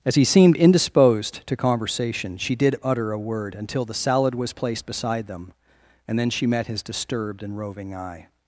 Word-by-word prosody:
As - - 0
he 145 - +6
seemed 180 +1 +7
indisposed 140 - +4
to 135 - -4
conversation 115 -5 -3
she 100 +7 -3
did 140 +2 +2
utter 120 -4 -2
a 105 - -5
word 105 -2 -7
until 105 +6 -6
the 110 - -12
salad 130 +2 +1
was 120 0 -5
placed 115 -4 -6
beside 115 -2 -5
them, 90 -2 -14 0.6
and 110 - -3
then 120 0 0
she 120 +2 -2
met 120 -1 -1
his 110 -4 -6
disturbed 110 -1 -6
and 100 0 -10
roving 100 -2 -10
eye. 90 -3 -13
115 Hz, 190 wpm, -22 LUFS, 105-130 Hz, 0.6 s, seemed